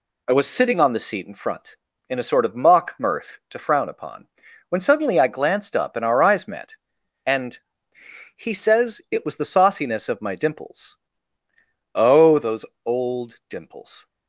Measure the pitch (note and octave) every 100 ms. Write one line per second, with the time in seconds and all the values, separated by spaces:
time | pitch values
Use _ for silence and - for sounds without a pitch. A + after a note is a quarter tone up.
0 | _ _ - C3 C#3 - B3 F3+ C#3+ A2+
1 | - G2+ F#2 G2+ A#2 F2+ - _ _ _
2 | _ B2+ A#2 C#3 A2+ A2+ D3+ F3 - -
3 | G#2+ D2+ - - _ A#2+ - C#3+ G2+ -
4 | C#2+ G#1+ _ _ - - _ F#3 F3+ D4+
5 | D4+ E3+ C3 C3 D3 G3+ G#3 G#2+ D2 A#2
6 | A2+ A#2+ F3 G3+ - E2 - - _ _
7 | _ _ B2+ C3+ B2 - _ _ _ _
8 | - - - _ A#3 G#3 G#3+ A3 A#3+ -
9 | _ D3 D3+ - D3 F#3+ F#3+ - C3+ A2
10 | - A2+ G#2+ F#2 D3+ D3+ - - - _
11 | _ _ _ _ _ _ _ _ _ F#2
12 | A2+ D3+ D#3+ D3+ A#2 A2 - _ A#2 B2
13 | B2 B2 A#2+ - _ F#2+ D#2 - - -
14 | _ _